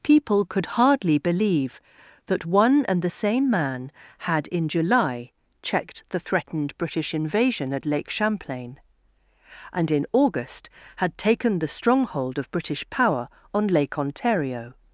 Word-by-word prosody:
People 260 -10 +5
could 190 +3 -4
hardly 235 - +5
believe 175 - 0 0.5
that - - -2
one 225 +11 +5
and 185 -2 +1
the 180 - 0
same 235 +8 +1
man 135 - -1 0.3
had 160 -4 -1
in 170 -3 -2
July 160 - +1 0.3
checked - - -3
the - - -3
threatened 145 -2 -3
British 165 -2 -3
invasion 155 - 0
at 135 - -5
Lake 150 0 -2
Champlain 140 - -3 0.9
and 165 -3 0
in 145 -1 +2
August 275 +3 +1 0.3
had 180 -3 -2
taken 220 -2 +2
the 155 - -2
stronghold 155 - +1
of 140 - -5
British 155 -4 -4
power 215 - +1 0.3
on 210 0 +1
Lake 150 -5 +1
Ontario. 140 - -2
170 Hz, 135 wpm, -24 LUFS, 145-215 Hz, 0.9 s, People